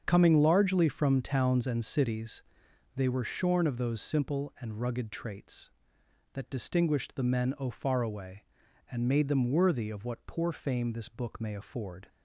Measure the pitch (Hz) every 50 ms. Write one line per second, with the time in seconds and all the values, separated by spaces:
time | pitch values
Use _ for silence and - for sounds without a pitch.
0 | _ - 175 175 175 170 160 151 147 156 170 196 208 180 190 180 170 151 - -
1 | 156 139 135 131 123 - 139 135 131 127 127 127 113 131 117 117 113 - - 151
2 | 135 113 110 110 113 113 - - _ _ _ _ _ _ _ _ _ _ _ 135
3 | 135 127 123 131 120 - - - - 180 180 175 170 151 127 117 123 120 117 110
4 | - - - 151 139 - 147 139 143 143 _ - 123 113 107 107 120 123 120 120
5 | 117 104 - - - 117 101 101 - - - - - - _ _ _ _ _ _
6 | _ _ _ _ _ _ _ 135 131 _ - 127 - - - 170 170 156 151 135
7 | - - _ - 123 123 127 123 123 127 - - 135 127 - - - 139 131 127
8 | 120 113 104 104 95 92 95 98 _ _ _ _ _ _ _ _ _ _ 123 120
9 | 120 123 135 147 147 135 147 135 123 120 135 165 185 185 151 123 110 107 107 101
10 | 101 120 117 - _ - - - 165 170 156 - - 143 127 123 120 120 110 117
11 | 113 - _ - 123 113 - - 113 110 104 101 - - - 123 107 95 87 90
12 | 92 - _ _